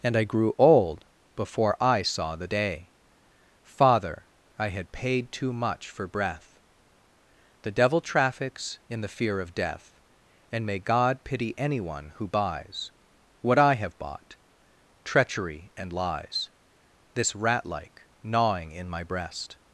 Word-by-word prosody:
And 120 -2 +2
I 110 - +5
grew 110 +1 +1
old - - +7 0.3
before - - 0
I - - +5
saw 80 0 -1
the 90 +2 -9
day. 95 -5 -2 0.7
Father, - - +3 0.3
I 110 -1 -1
had 95 -2 -8
paid 125 -1 -2
too 130 -2 -3
much 120 0 -4
for - - -8
breath! - - -5 1.0
The 110 - -5
Devil 125 +10 +4
traffics 130 -3 -1
in 115 -1 -6
the 100 - -5
fear 105 -5 -2
of 85 -2 -9
death, - - -5 0.5
And 115 -1 -2
may 100 -2 -3
God 125 +6 +2
pity 125 -4 -4
anyone 85 - -4
who 105 - -7
buys 100 +1 -3 0.5
What 125 +4 +4
I 145 -1 +8
have 105 -8 -6
bought - - -12 0.7
treachery 80 +5 +1
and 95 -2 -9
lies 90 0 -3 0.6
This - - +1
rat - - +1
like - - -11 0.2
gnawing 110 -8 +1
in 90 +1 -11
my 85 0 -6
breast 90 -1 -7
105 Hz, 140 wpm, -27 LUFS, 90-125 Hz, 1.0 s, I